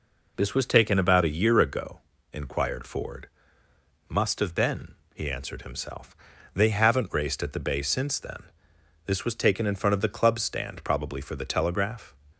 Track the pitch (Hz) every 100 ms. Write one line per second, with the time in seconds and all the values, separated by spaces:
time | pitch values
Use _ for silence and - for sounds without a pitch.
0 | _ _ _ - 101 135 127 123 110 98
1 | 92 92 82 78 110 117 73 71 - -
2 | _ _ _ 73 73 - 65 64 - -
3 | 62 65 - _ _ _ _ _ _ _
4 | _ 87 113 - 95 85 127 139 - -
5 | _ - 73 65 71 69 - 58 - -
6 | - - - - - - 110 101 110 123
7 | 107 76 73 - 71 - 73 71 73 -
8 | 143 - - - - _ _ _ _ _
9 | - 98 117 - 110 95 107 98 104 101
10 | 104 - 117 117 - - 53 - - 73
11 | 73 69 - 67 67 - 82 90 101 120
12 | - - -